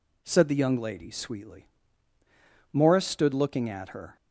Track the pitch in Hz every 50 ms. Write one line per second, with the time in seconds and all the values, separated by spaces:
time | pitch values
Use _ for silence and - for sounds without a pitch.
0 | _ _ _ _ _ - - 185 165 143 147 143 139 131 127 120 113 110 104 85
1 | 87 113 - - - - 120 101 104 110 87 92 _ _ _ _ _ _ _ _
2 | _ _ _ _ _ _ _ _ _ _ _ _ _ _ - 139 151 160 175 190
3 | 185 - - - 156 147 135 135 143 143 - 135 120 113 101 95 95 - - 101
4 | 87 - - _ _ _